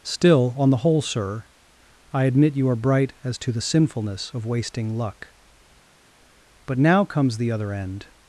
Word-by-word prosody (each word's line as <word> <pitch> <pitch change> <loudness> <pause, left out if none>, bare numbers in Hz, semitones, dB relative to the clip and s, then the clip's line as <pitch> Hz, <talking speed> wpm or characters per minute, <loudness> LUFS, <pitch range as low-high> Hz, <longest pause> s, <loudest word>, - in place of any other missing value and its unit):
"Still, 130 -8 +4
on 135 -1 +4
the 135 - +1
whole, 160 -3 +3
sir, 105 -1 -5 0.7
I 135 - 0
admit 140 +3 +3
you 135 -1 +1
are 125 - +1
bright 135 +3 +1
as 125 -2 -5
to 125 - -4
the 115 -1 -5
sinfulness 110 - -1
of 120 -3 -8
wasting 115 -1 -5
luck. 115 -3 -8 1.3
But 135 -1 -5
now 175 +8 +5
comes 135 - -1
the 120 0 -2
other 105 -2 -5
end. 95 0 -9
125 Hz, 165 wpm, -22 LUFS, 110-140 Hz, 1.3 s, now